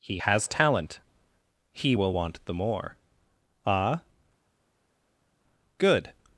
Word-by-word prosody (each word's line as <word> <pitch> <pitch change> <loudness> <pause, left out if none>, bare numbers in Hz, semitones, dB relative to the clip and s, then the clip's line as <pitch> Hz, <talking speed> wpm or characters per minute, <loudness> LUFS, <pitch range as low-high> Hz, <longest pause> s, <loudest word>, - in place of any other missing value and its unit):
"He 95 - -6
has 105 +3 +2
talent." 115 - +2 0.7
"He 135 -3 +1
will 95 -6 +2
want 85 -2 -4
the - - -7
more." 105 +6 -4 0.7
"Ah?" 95 -1 +1 1.8
"Good!" - - +3
100 Hz, 95 wpm, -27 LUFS, 90-110 Hz, 1.8 s, Good